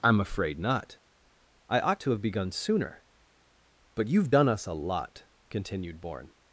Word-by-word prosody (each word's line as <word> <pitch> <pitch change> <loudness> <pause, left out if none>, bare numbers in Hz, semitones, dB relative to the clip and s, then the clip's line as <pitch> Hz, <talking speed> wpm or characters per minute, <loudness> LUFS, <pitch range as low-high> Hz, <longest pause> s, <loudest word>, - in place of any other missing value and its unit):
"I'm 115 -2 +7
afraid 100 - -2
not. - - -2 0.7
I 125 +3 +4
ought 190 +7 +2
to 135 - 0
have 110 -4 0
begun 100 -4 -2
sooner." 210 - -1 0.9
"But 110 -1 -1
you've 185 - +3
done 140 +2 +7
us 110 -6 +1
a - - -6
lot," 75 -2 -5 0.2
continued 95 -5 -6
Bourne. 85 -1 -11
110 Hz, 155 wpm, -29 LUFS, 95-135 Hz, 0.9 s, I'm